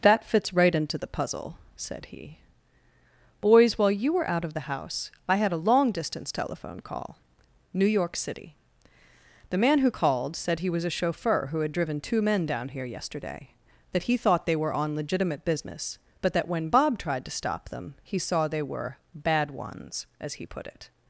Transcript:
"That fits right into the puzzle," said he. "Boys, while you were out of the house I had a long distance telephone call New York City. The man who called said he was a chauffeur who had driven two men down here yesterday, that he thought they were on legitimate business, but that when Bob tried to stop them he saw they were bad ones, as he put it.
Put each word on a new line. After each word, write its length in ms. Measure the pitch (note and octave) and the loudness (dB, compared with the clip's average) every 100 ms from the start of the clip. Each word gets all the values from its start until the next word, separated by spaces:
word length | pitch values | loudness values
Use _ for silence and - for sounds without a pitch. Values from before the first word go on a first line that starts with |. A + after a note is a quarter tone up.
"That 240 | G#3 A3 | 6 4
fits 280 | - G#3+ - | 4 0 2
right 200 | F3+ F3 | 4 4
into 240 | D#3+ D3+ C#3+ | 4 -2 -4
the 80 | |
puzzle," 540 | - - C3+ - - E3+ - - | -6 -4 -4 -4 -10 -14 -20 -14
said 300 | - - - | -10 -10 -12
he. 320 | C2 C#2 E3 _ _ _ _ _ _ _ _ _ _ | -16 -16 -18 _ _ _ _ _ _ _ _ _ _
"Boys, 360 | G#3 A3+ A#3 - | 8 8 8 4
while 140 | G3+ | 2
you 220 | G3+ C4 | 2 0
were 140 | F4 - | 0 0
out 180 | E3+ | -2
of 80 | E3 | -2
the 180 | D#3 C#3+ | -6 -6
house 400 | C3+ E2 - - - - | -8 -6 -8 -10 -10 0
I 80 | |
had 160 | G3 G#3 | 2 2
a 160 | E3+ F3 | 0 4
long 240 | C4 C4+ | 4 4
distance 400 | F3+ D3 D3 D3 | 0 -6 -8 -8
telephone 480 | - - F3 E2+ F2 | -6 -6 -6 -10 -12
call 400 | - - - - _ _ _ _ _ | -8 -8 -8 -16 _ _ _ _ _
New 120 | F#3 | 0
York 300 | G3 G#3+ E3+ | 2 2 0
City. 400 | - - - E3 _ _ _ _ _ - _ - - - | -4 -8 -10 -14 _ _ _ _ _ -20 _ -20 -20 -4
The 80 | F#3 | 2
man 220 | A#3+ D4 | 4 4
who 120 | C4 | 4
called 460 | - D#3 C3 C3+ E3+ | 4 2 2 -2 -4
said 240 | - E3+ | -2 -2
he 100 | F3+ | 0
was 140 | E3+ | -2
a 80 | E3+ | -2
chauffeur 560 | - E3+ E3 A#3+ E3+ C3+ | -2 -2 0 0 0 0
who 140 | D#3+ | -2
had 100 | D#3 | -2
driven 280 | D#3 D#3+ D3 | 0 0 -2
two 220 | - A3+ | 0 0
men 240 | G#3+ G#3 D#3 | 2 2 0
down 220 | B2 B2+ | -2 -4
here 180 | C3+ B2+ | -6 -8
yesterday, 640 | G#2 - D3+ D2 C#2 - _ _ _ _ | -8 -8 -8 -8 -10 -14 _ _ _ _
that 120 | F3+ | -4
he 140 | - A#3+ | 0 2
thought 280 | A3 F3 - | 4 4 2
they 100 | D#3+ | 0
were 180 | D#3 | 0
on 200 | C#3 D3+ | -2 -2
legitimate 500 | D3+ D3+ F#3 F#3 D3 | -2 -2 0 0 -2
business, 540 | - D3+ - - - - _ _ | -2 -2 -4 -10 -10 -12 _ _
but 140 | F#3 | 0
that 160 | F3 E3+ | 0 0
when 180 | E3+ D#3+ | -2 4
Bob 300 | A#3+ D4+ A#3+ | 4 4 0
tried 260 | E3+ C3 | -2 -4
to 80 | - | -4
stop 380 | - B2+ D#2+ - | -6 -4 -4 -6
them 260 | - D#3+ - | -10 -10 -14
he 140 | - F#3 | -6 -4
saw 320 | - E3+ D#3 | 0 0 0
they 140 | D#3 | -2
were 340 | C#3 C3 A#2 - _ | -4 -4 -6 -10 _
bad 360 | D3+ D3+ D#3 D3 | -6 0 2 0
ones, 580 | C#3 G#2+ - - - - _ | -6 -10 -10 -12 -12 -12 _
as 140 | D3 | -10
he 120 | - - | -10 -10
put 220 | - - | -10 -12
it. 220 | - - _ | -16 -20 _